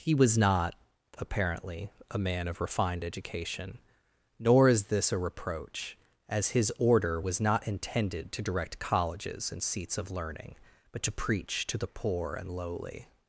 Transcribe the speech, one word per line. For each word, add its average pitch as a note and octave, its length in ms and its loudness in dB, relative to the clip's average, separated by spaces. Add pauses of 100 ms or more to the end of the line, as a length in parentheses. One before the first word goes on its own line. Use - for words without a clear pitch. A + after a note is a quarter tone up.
He D#3 120 4
was B2+ 200 8
not, F#2+ 380 4 (460)
apparently, F#2 720 -4 (180)
a - 80 -4
man F2+ 300 0
of E2+ 120 -6
refined F2 440 0
education, F2 760 -8 (600)
nor B2 280 8
is A2+ 180 4
this G#2 260 0
a G#2 80 0
reproach, - 760 -6 (320)
as G#2+ 220 -2
his A2+ 300 2
order F#2+ 420 4
was F#2 220 -2
not G#2+ 260 2
intended G2 640 -4
to - 100 -6
direct F2+ 380 -2
colleges F2 720 -2
and F#2+ 100 -8
seats - 360 -4
of F#2+ 120 -6
learning, E2 460 -8 (380)
but A#2 80 -4
to - 100 -2
preach - 540 -2
to - 100 -6
the G2 100 -2
poor F2 480 -4
and F2+ 160 -8
lowly. F2 600 -8 (200)